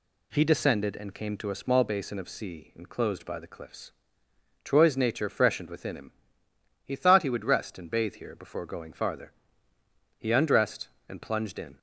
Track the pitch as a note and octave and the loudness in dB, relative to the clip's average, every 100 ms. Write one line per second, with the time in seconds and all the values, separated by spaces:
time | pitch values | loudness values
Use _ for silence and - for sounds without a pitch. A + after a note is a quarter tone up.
0 | _ _ _ - D3+ D3+ C#3+ A2 G2+ G2 | _ _ _ 0 2 4 2 2 0 -4
1 | G2 - G#2+ G#2 G#2 F#2+ - B2+ A2 G2+ | -10 -6 -6 -4 -4 -4 2 4 4 -2
2 | F#2+ G2+ F#2 - G2+ E2 - - E2+ - | -4 -8 -8 -10 -8 -10 -14 -18 -12 -2
3 | A2+ F#2 - E2+ E2 - D2+ - - _ | -2 -2 -8 -10 -10 -16 -16 -16 -20 _
4 | _ _ _ _ _ _ - C#3 D#3+ C3 | _ _ _ _ _ _ 2 4 6 4
5 | B2+ - G#2 - B2 - E2+ E2+ G#2+ D#2+ | -2 -2 -6 2 2 2 -10 -8 -8 -10
6 | C#2 _ _ _ _ _ _ _ - C#3 | -14 _ _ _ _ _ _ _ -10 0
7 | F3+ F#3 C#3+ A#2+ A#2 B2+ - - E2+ A2+ | 6 6 4 -2 2 0 0 -14 -4 -2
8 | A2 - D#2+ D#2+ - G2 F2 F2+ D#2+ - | -2 -4 -14 -14 -8 -8 -6 -8 -8 -4
9 | G#2 D2 C#2+ _ _ _ _ _ _ _ | -4 -4 -12 _ _ _ _ _ _ _
10 | _ _ A2+ A#2 D3+ A#2+ G#2+ - - _ | _ _ 0 2 6 4 4 -4 -16 _
11 | - F#2+ - A2 A2 - D2+ C2+ | -14 -12 -4 -4 -2 -6 -10 -12